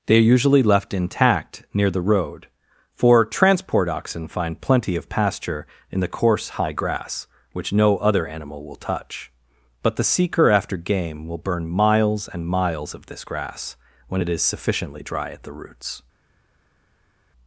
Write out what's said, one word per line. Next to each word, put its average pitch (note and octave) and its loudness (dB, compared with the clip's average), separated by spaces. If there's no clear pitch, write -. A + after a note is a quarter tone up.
They A#2 6
are A2+ 6
usually B2+ 6
left G2+ 2
intact F#2 0
near G2+ 2
the F2+ -2
road, E2+ -2
for A#2+ 6
transport A2+ 2
oxen D#2+ -8
find F2 -4
plenty A#2 0
of E2 -6
pasture F#2+ -4
in F#2+ -2
the F2+ 0
coarse - 0
high D#2+ -4
grass - -6
which - -6
no G#2 4
other G2 0
animal D2 -10
will C#2+ -14
touch; - -8
but A2 0
the - 0
seeker E3 2
after G2 0
game E2 -4
will E2 -6
burn E2+ -4
miles G#2+ 2
and E2+ -6
miles F2 -2
of D2 -16
this - -14
grass - -10
when F#2 -2
it F2 -2
is E2+ -2
sufficiently - -4
dry D2+ -6
at - -16
the D2 -14
roots. - -14